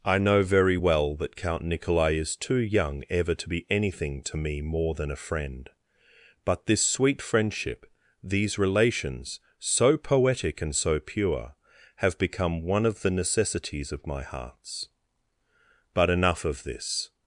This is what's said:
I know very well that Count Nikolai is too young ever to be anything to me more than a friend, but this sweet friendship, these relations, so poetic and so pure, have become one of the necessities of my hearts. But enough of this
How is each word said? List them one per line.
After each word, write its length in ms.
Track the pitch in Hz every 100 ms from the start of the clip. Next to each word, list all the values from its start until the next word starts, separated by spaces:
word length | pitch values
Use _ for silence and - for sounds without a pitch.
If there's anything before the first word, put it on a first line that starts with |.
I 140 | - 98
know 240 | 101 101
very 360 | 92 95 92
well 420 | 90 87 78 73 76
that 180 | 85
Count 300 | - 87 82
Nikolai 480 | 85 82 - 85 80
is 240 | 78 78 -
too 220 | - 127
young 440 | 110 104 78 71 -
ever 240 | 87 85
to 140 | 82 82
be 180 | 85 -
anything 540 | 101 104 - 76 69
to 120 | - 78
me 260 | 78 73
more 320 | 76 82 80
than 160 | 78 76
a 60 | 69
friend, 520 | - 80 71 64 65 _ _ _ _ _ _ _
but 220 | - 90 -
this 200 | 107 -
sweet 340 | - 135 139
friendship, 640 | - 113 107 - - 60 - _ _ _
these 360 | 90 98 104 -
relations, 840 | 95 101 117 - 69 64 65 - _ _
so 380 | - - 123 156
poetic 640 | - 135 127 127 80 -
and 120 | 78
so 260 | 73 82 78
pure, 540 | - 104 98 67 58 - _ - - _
have 200 | 98 -
become 460 | 92 - 90 82
one 240 | 85 101 113
of 160 | 104
the 80 | 98
necessities 800 | 92 90 - 101 - - 73 71
of 160 | 71 78
my 160 | 71
hearts. 680 | 67 67 60 _ - - - _ _ _ _ _ _ _ _ _ _
But 160 | 92 87
enough 340 | 87 90 85
of 180 | 80 71
this 480 | 69 62 - - - _